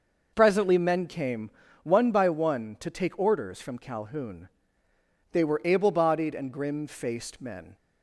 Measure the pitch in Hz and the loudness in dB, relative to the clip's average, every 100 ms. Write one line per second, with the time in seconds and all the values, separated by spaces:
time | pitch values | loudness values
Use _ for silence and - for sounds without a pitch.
0 | _ _ _ - 220 196 190 180 175 180 | _ _ _ 6 6 6 4 4 4 0
1 | 170 170 131 117 107 _ _ _ 151 196 | -2 -6 -4 -4 -10 _ _ _ 2 4
2 | 240 208 185 156 160 131 110 104 - - | 4 4 2 2 0 -2 -6 -10 -12 -4
3 | 180 - 196 196 98 95 - 123 - 113 | -4 0 0 0 -2 -10 -12 -12 -10 -10
4 | 104 147 120 87 87 _ _ _ _ _ | -8 -8 -8 -12 -18 _ _ _ _ _
5 | _ _ _ 180 156 151 170 185 202 170 | _ _ _ 0 2 0 2 2 2 2
6 | 165 156 156 - 135 127 143 147 147 - | 2 2 -2 -4 -8 -6 -4 -4 -8 -6
7 | 131 117 - - 123 92 85 92 _ _ | -6 -6 -8 -12 -12 -12 -16 -20 _ _